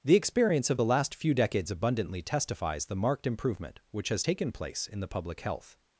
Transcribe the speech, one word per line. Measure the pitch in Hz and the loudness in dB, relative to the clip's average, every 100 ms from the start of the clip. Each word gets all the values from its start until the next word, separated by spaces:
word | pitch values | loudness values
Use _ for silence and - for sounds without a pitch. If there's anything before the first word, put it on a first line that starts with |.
The | 131 | 6
experience | 196 - - 226 156 - | 6 6 2 4 2 2
of | 123 | 2
the | |
last | 113 131 139 | 4 2 0
few | - 156 | -2 0
decades | 127 110 104 87 | 2 2 2 -2
abundantly | 87 117 120 - 92 | -2 0 0 -2 -6
testifies | - 147 - - 85 76 | -2 -2 -2 -4 -4 -4
the | - | -4
marked | 95 113 139 131 | 0 0 0 -2
improvement | 113 131 98 73 - _ | -2 -2 -2 -8 -12 _
which | 104 - | -6 -2
has | 110 | -2
taken | - 190 147 | -2 -2 -4
place | - 76 - - | -4 -8 -8 -8
in | 104 | -6
the | 95 | -4
public | 98 85 82 | -6 -6 -6
health. | - 78 - - _ | -6 -6 -10 -20 _